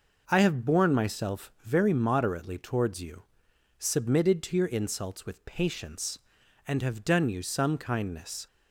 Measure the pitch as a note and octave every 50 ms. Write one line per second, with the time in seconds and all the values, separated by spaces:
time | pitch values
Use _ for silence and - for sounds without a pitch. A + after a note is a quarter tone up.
0 | _ _ _ _ _ - F3+ F#3+ G3+ G3 D#3 B2+ A2 C3+ D#3 F3 F#3+ F3 C#3+ A#2+
1 | G#2+ G2+ - - A2 G2 G2 - - - _ _ - A2 B2+ E3+ G3+ G#3+ E3+ B2+
2 | A2+ A2+ B2 C#3 B2 G2+ F2+ E2 D#2+ F#2 F2+ E2+ - - - B2 B2 A2+ F#2 F2+
3 | F2+ D#2+ E2+ F2 - _ _ _ _ _ _ _ _ _ _ _ - - - D3
4 | A2+ A#2 C3 D#3 E3 F#3 F#3+ E3 - - - F3+ F3+ D#3 B2+ A2 G#2 G#2 - -
5 | G#2 F#2 - - - G#2+ F#2 _ _ - - - F3 E3+ - - - D#2 D#2 -
6 | - - - - _ _ _ _ _ _ _ _ _ - C#3 C3+ B2 C3 A#2 G#2+
7 | G#2 - E3+ F3 E3 B2 F#2+ F2+ F2+ - - - C#3 C#3+ D#3 C#3+ - - B2 A2+
8 | G#2 F#2+ E2+ E2 E2 - - - - _ _ _ _ _